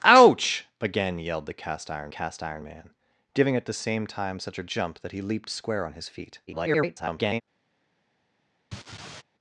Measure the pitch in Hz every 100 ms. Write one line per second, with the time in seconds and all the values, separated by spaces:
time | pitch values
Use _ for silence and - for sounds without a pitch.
0 | 190 254 240 131 - - - _ 110 104
1 | 95 87 82 80 76 - - 78 - 76
2 | 73 - 82 - 82 78 76 78 - _
3 | _ _ _ - 135 127 - 107 - 110
4 | 107 - 95 95 - 95 87 113 87 82
5 | 90 98 98 110 - - - 107 82 76
6 | - - 82 - - 82 160 151 170 -
7 | 87 82 107 113 _ _ _ _ _ _
8 | _ _ _ _ _ _ _ - - -
9 | - - - _